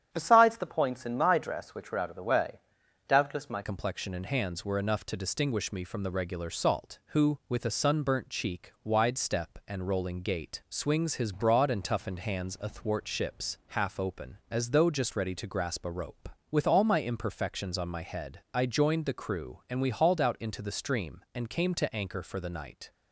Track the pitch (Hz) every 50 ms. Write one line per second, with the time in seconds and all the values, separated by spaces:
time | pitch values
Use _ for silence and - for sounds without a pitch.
0 | _ _ _ 165 - - 233 226 226 226 226 - - - - - 143 127 127 -
1 | - 120 120 127 151 180 180 156 143 - 82 78 - - - 107 98 - 113 98
2 | 90 85 85 90 92 110 131 113 85 78 - - _ _ _ _ _ _ _ _
3 | _ - 135 139 143 143 - 143 - - 110 101 98 - 98 - - 98 92 -
4 | - 101 92 90 92 104 139 131 104 90 87 85 - 101 101 98 98 107 107 101
5 | - - - 92 95 - - - 147 143 120 104 - - - 92 90 - - -
6 | 98 92 90 95 90 85 95 85 85 85 - - - 170 98 - - _ - _
7 | _ _ - 156 147 147 147 - _ _ 123 120 - 113 - - - 143 151 156
8 | 139 135 131 131 - - - - - 104 87 - - - _ _ _ 107 110 110
9 | 113 123 127 - - - - 87 82 - _ - _ - 101 95 92 92 98 92
10 | 90 90 90 90 90 104 95 85 73 _ - - _ _ - - - 143 151 160
11 | 165 156 - - 120 107 95 95 113 113 113 123 143 143 123 101 - - 113 101
12 | - 104 92 85 - 110 98 92 90 92 95 - 104 104 - - - 104 104 104
13 | - - - - - 71 - - - - - _ _ _ - 113 101 92 - -
14 | 95 95 - - 76 65 92 - _ _ 117 120 120 120 123 151 170 175 147 139
15 | 127 - - 107 95 92 90 - - 98 - 95 87 87 - - - 87 85 90
16 | 80 - - _ _ - - _ _ _ - 151 - 170 151 185 220 220 202 160
17 | 101 113 120 - - 104 - - 101 90 - - 104 92 87 92 87 87 85 85
18 | 85 - - 87 76 69 69 - _ _ - 123 127 123 - 147 147 151 160 165
19 | 151 143 123 - - - 101 85 73 64 - - _ - 127 127 135 131 101 -
20 | 160 170 185 165 143 123 - - 113 110 104 - 104 101 - - - - 139 113
21 | 90 76 65 - _ _ _ 123 120 113 - - 175 180 175 - 160 - - 110
22 | 101 92 - 98 87 - - 95 85 87 87 80 71 64 - _ - - _ _
23 | _ _